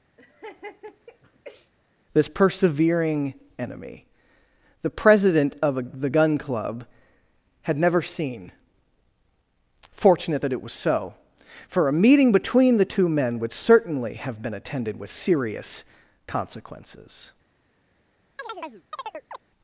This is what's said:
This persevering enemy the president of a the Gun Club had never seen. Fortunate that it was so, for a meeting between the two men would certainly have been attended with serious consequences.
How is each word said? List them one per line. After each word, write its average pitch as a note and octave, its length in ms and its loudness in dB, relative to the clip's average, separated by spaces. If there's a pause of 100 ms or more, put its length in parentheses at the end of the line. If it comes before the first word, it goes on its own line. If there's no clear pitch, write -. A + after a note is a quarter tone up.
(2250)
This D3+ 140 2
persevering D#3+ 1080 0 (220)
enemy A2 480 -12 (760)
the D3+ 80 -4
president F#3+ 720 4
of C#3 160 0
a B2+ 40 -4
the C3 280 -6
Gun D3+ 300 2
Club A#2 480 -6 (800)
had D3+ 140 -2
never E3+ 240 2
seen. B2 500 -8 (1400)
Fortunate E3+ 480 2
that C3+ 120 -2
it B2+ 100 -4
was - 100 -12
so, G#2 420 -2 (540)
for D#3+ 200 2
a C3+ 40 0
meeting B3 400 6
between A#3+ 460 4
the G3 60 4
two F#3 260 2
men C3 300 0
would A2+ 140 -4
certainly D#3+ 600 2
have A2 280 -10
been A2 120 -6
attended G#2+ 440 -8
with G2 140 -12
serious A#2+ 720 -2 (420)
consequences. - 1040 -10 (2250)